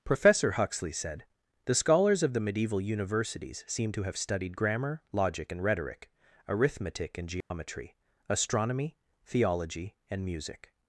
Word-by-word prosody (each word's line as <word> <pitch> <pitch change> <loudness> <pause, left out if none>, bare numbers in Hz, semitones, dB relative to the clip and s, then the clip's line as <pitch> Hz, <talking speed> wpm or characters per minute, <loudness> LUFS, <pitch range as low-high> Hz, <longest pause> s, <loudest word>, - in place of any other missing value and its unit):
Professor 205 +10 +7
Huxley - - -1
said: - - -5 0.4
The 125 - +2
scholars 185 +7 +6
of 150 -5 +3
the 115 - +1
medieval 105 -1 -1
universities 110 +2 -3
seem 110 -2 -1
to 105 0 -3
have 95 -1 -5
studied 95 -4 -3
grammar, 130 +9 0
logic, 95 -4 -1
and 90 0 -7
rhetoric; 105 +1 -1 0.4
arithmetic - - -1
and 85 -1 -7
geometry; 90 -2 -8 0.3
astronomy, 135 +8 +1 0.3
theology, 85 -5 0
and 95 -2 -4
music. 85 -5 -8
105 Hz, 130 wpm, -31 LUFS, 90-125 Hz, 0.4 s, Professor